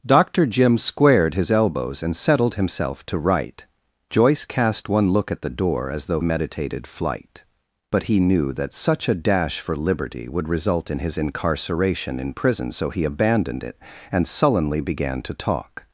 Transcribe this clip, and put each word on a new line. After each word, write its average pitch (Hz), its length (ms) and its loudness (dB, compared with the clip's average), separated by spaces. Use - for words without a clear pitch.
Doctor 147 420 4
Jim 117 320 4
squared 104 560 4
his 92 160 0
elbows 71 500 0
and 82 140 -2
settled 123 400 0
himself 82 500 -4
to - 140 -4
write. 76 460 -2
Joyce 135 360 4
cast - 440 -2
one 101 220 4
look 101 200 0
at 87 100 -6
the 71 80 -4
door 67 420 -2
as 73 160 -6
though 82 140 0
meditated 78 640 -4
flight. - 580 -8
But 98 140 0
he 104 160 2
knew 87 340 4
that 69 180 -4
such - 380 -2
a 107 60 2
dash 87 440 0
for 82 160 -4
liberty 71 520 -4
would 78 200 -4
result 85 440 -2
in 71 80 -2
his 78 180 -4
incarceration 80 1000 -2
in 67 140 -6
prison 80 380 -2
so 71 200 -4
he 85 120 -2
abandoned 76 600 0
it 60 140 -12
and 87 160 2
sullenly 80 520 0
began 71 440 -4
to 82 100 -10
talk. - 600 -6